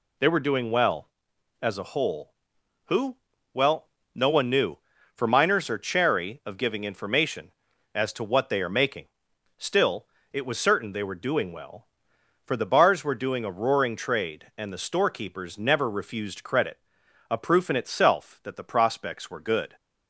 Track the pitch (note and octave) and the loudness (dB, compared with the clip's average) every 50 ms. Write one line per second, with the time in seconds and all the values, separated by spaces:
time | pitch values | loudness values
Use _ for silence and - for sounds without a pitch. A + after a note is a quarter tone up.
0 | _ _ _ _ C3+ D#3 E3 D#3+ C3 C#3+ C#3 C3 A#2+ A2+ A2+ A#2+ A#2+ G2+ E2+ D2 | _ _ _ _ 2 2 2 2 2 2 0 0 0 0 2 4 4 4 2 -2
1 | - _ _ _ _ _ _ _ _ _ _ _ - A#2 F#2+ G2 F2+ - - D3 | -8 _ _ _ _ _ _ _ _ _ _ _ -4 -4 -4 -4 -10 -6 -4 -2
2 | - - - D2+ D2+ _ _ _ _ _ _ _ _ _ _ _ _ - D#3+ A3 | -2 -2 -2 -4 -10 _ _ _ _ _ _ _ _ _ _ _ _ -2 -2 -2
3 | C4+ C4+ A#3+ _ _ _ _ _ _ _ _ B2+ C3 C#3+ D#3+ - _ _ _ _ | -2 -4 -8 _ _ _ _ _ _ _ _ 2 2 2 2 0 _ _ _ _
4 | _ _ _ A2+ B2+ C#3 D#3 D3+ B2+ A#2+ B2+ C#3 A#2+ F2 C#2+ _ _ _ _ _ | _ _ _ 0 2 4 4 4 2 4 2 2 2 0 -4 _ _ _ _ _
5 | _ _ _ - B2 A2+ A#2 C3+ D#3 F3+ G3+ F#3+ D#3 - A#2 G#2 - - - F3+ | _ _ _ -2 0 4 4 4 4 4 2 -2 -2 -4 -6 -6 -6 -4 0 2
6 | F3+ D#3+ A2+ F#2 E2+ F#2+ A2+ - _ G#2+ G2 F#2+ B2+ A#2 G#2 G2+ G#2 G#2 F#2+ - | 2 2 2 0 -2 -6 -10 -10 _ -12 -6 -4 -4 -4 -2 -4 -8 -8 -8 -8
7 | A2 G2+ A#2 D3 E3 C#3+ - - - - _ _ _ _ _ _ _ _ _ G#2+ | -6 0 0 0 0 0 -4 -12 -14 -16 _ _ _ _ _ _ _ _ _ -2
8 | A2 G#2 - - A#2 G2+ A#2+ C3+ C3 - A2 G2 F#2 F2 F#2+ B2 C#3 - - E2 | -2 -2 -2 -8 -4 0 0 0 2 2 -2 -2 -2 0 0 0 0 0 -2 -14
9 | D2 _ _ _ _ _ _ _ _ _ _ _ - - - G3+ E3+ G#2+ F2 G#2+ | -18 _ _ _ _ _ _ _ _ _ _ _ -12 0 2 2 2 2 0 -4
10 | _ _ _ _ _ _ - C#3 C3 B2+ A#2 - - G3 G#3 D3 A#2 G#2 F#3+ G3+ | _ _ _ _ _ _ -8 -8 -6 -6 -6 0 2 2 2 2 0 -6 -6 -4
11 | G#2 F#3+ F#2+ E2+ G2+ B2+ D#3 D3+ G#2+ F2+ E2+ D#2+ C#2 C2 - - _ _ _ _ | -4 -4 -6 -6 -4 -2 -2 -2 -2 -4 -8 -12 -14 -14 -18 -20 _ _ _ _
12 | _ _ _ _ _ _ _ _ _ - C3 A2 G#2+ F2+ C3 C#3+ E3 F#3+ G3 D#3+ | _ _ _ _ _ _ _ _ _ -6 -2 -2 0 4 6 8 8 8 6 2
13 | - D3 C3 G#2 B2+ C3 C3 B2 A2+ G2+ F2 F2+ A2+ C3 C#3+ C#3 C3+ A#2+ A2 - | -2 -4 -4 -2 -2 -2 -2 -2 -4 -6 -6 -2 0 2 2 4 2 0 -2 -6
14 | - - B2 A2 F#2 E2 D2+ D2 - - _ - G#2+ G2+ F#2 E2+ - - - F3 | -4 -2 0 0 -2 -4 -8 -14 -20 -20 _ -10 -8 -8 -8 -8 -8 -4 0 0
15 | G3+ F#3 - - A2 F2+ _ F#2+ F2+ F2 F2 G#2 G#2+ B2+ D3+ D3+ C#3+ A#2 G2+ G2+ | 0 0 -2 -4 -10 -8 _ -10 -10 -10 -10 -4 2 2 2 2 2 -2 -4 -6
16 | - - - A2+ G#2+ G2 F2+ - _ - - B2+ G#2+ E2 D#2+ _ _ _ _ _ | -6 -6 -8 -8 -6 -8 -10 -12 _ 0 0 0 0 0 -6 _ _ _ _ _
17 | _ _ _ _ _ _ A#2 A2+ - - E3 F#3 F3+ - D3 B2 - - - - | _ _ _ _ _ _ -6 -6 0 2 2 2 2 0 -2 -2 -2 -6 0 4
18 | G3 C#3+ F#2 D2 - - - _ _ G#2 F#2 - - - - A#2+ A2+ A2+ - - | 6 6 6 4 -2 -16 -20 _ _ -12 -12 -12 -14 -2 2 4 4 4 2 -4
19 | - E2+ F2 - - - F2 D#2 D2+ A2 A2+ G#2 D2+ - - _ _ _ _ _ | -8 -10 -10 -10 -14 -14 -14 -10 -2 0 0 0 -2 -6 -14 _ _ _ _ _
20 | _ | _